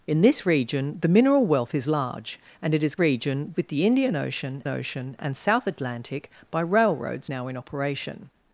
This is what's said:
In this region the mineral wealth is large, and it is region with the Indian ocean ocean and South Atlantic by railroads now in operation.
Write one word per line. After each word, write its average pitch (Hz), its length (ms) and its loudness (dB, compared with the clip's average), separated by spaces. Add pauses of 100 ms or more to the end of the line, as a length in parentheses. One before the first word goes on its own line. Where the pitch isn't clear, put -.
In 156 140 2
this 240 260 4
region 143 540 0
the 175 60 2
mineral 254 380 6
wealth 143 300 2
is 131 120 -2
large, 135 520 -4 (200)
and 156 140 0
it 151 100 0
is 147 160 -2
region 143 560 0
with 175 120 -2
the 156 180 0
Indian 254 280 2
ocean 135 520 -6
ocean 131 520 -6
and 139 180 -4
South 226 300 0
Atlantic 127 640 -8 (180)
by 165 120 -2
railroads 170 720 0
now 131 200 -6
in 131 80 -8
operation. 139 760 -8 (220)